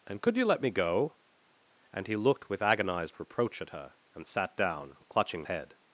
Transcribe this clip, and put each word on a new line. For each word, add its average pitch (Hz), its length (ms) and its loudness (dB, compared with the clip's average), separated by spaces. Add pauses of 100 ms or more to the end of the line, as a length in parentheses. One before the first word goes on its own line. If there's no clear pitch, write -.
And 104 140 -6
could 233 160 2
you 254 80 2
let 196 160 2
me 131 100 2
go?" 95 460 2 (760)
And 98 140 -4
he 107 80 -2
looked 117 340 2
with 98 120 -2
agonized 98 580 2
reproach - 420 -4
at 90 80 -10
her, 71 240 -12 (220)
and 82 100 -12
sat - 320 -4
down, 76 400 -2 (100)
clutching 95 380 0
head. 80 320 -8 (180)